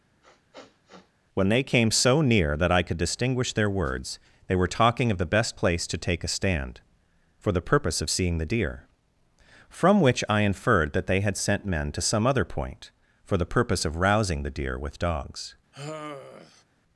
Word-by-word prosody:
When 95 Hz, 0 st, +1 dB
they 120 Hz, +6 st, +3 dB
came 120 Hz, -5 st, +3 dB
so 125 Hz, +6 st, +5 dB
near 100 Hz, -, +3 dB
that 90 Hz, +2 st, +2 dB
I 90 Hz, -, +5 dB
could 90 Hz, -, -6 dB
distinguish 120 Hz, +9 st, -1 dB
their 105 Hz, -2 st, +1 dB
words, 65 Hz, -10 st, -5 dB, 0.3 s
they 95 Hz, -, 0 dB
were 90 Hz, 0 st, +2 dB
talking 115 Hz, +5 st, +2 dB
of 95 Hz, -, -3 dB
the 90 Hz, -, -2 dB
best -, -, 0 dB
place 85 Hz, -1 st, -1 dB
to -, -, -5 dB
take -, -, -4 dB
a -, -, -6 dB
stand 70 Hz, -11 st, -3 dB, 0.6 s
for -, -, -1 dB
the -, -, -1 dB
purpose -, -, 0 dB
of -, -, -2 dB
seeing 90 Hz, -3 st, 0 dB
the 80 Hz, -1 st, -5 dB
deer; 115 Hz, +1 st, -4 dB, 0.8 s
from 195 Hz, +4 st, +4 dB
which 125 Hz, -5 st, +4 dB
I 105 Hz, 0 st, +3 dB
inferred 90 Hz, -6 st, +1 dB
that 90 Hz, -1 st, -3 dB
they 95 Hz, 0 st, +2 dB
had 100 Hz, -1 st, -2 dB
sent 100 Hz, 0 st, -1 dB
men 75 Hz, -7 st, -3 dB
to 90 Hz, -, -8 dB
some 110 Hz, +6 st, +1 dB
other 125 Hz, -7 st, +2 dB
point, 75 Hz, -6 st, -11 dB, 0.3 s
for -, -, -1 dB
the -, -, -2 dB
purpose -, -, 0 dB
of 80 Hz, -, -5 dB
rousing 95 Hz, -5 st, +1 dB
the 75 Hz, -, -7 dB
deer 65 Hz, -4 st, -7 dB
with -, -, -11 dB
dogs. 85 Hz, -5 st, -6 dB
95 Hz, 180 wpm, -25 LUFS, 85-115 Hz, 0.8 s, so